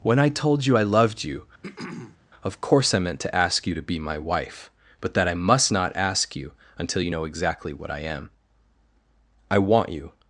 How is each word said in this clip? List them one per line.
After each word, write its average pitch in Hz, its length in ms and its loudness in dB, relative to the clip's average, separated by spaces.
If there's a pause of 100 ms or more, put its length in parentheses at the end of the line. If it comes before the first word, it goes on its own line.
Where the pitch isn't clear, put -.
When 113 140 4
I 143 120 4
told 147 360 0
you 127 120 6
I 107 60 4
loved 107 400 2
you, 69 220 -8 (960)
of - 180 -6
course - 320 4
I 101 60 2
meant 87 220 -2
to - 140 -6
ask 90 300 0
you 87 80 -2
to 80 80 -4
be 85 160 -4
my 76 220 -6
wife, 80 500 -6 (320)
but - 140 -6
that 92 120 4
I 87 60 0
must 98 400 2
not 92 240 0
ask 95 400 -2
you 71 160 -10 (260)
until 90 240 -4
you 87 120 0
know 82 160 -2
exactly 82 480 -4
what 80 180 -12
I 73 100 -8
am. 78 300 -8 (1200)
I 98 100 4
want 101 300 4
you 76 240 -10 (160)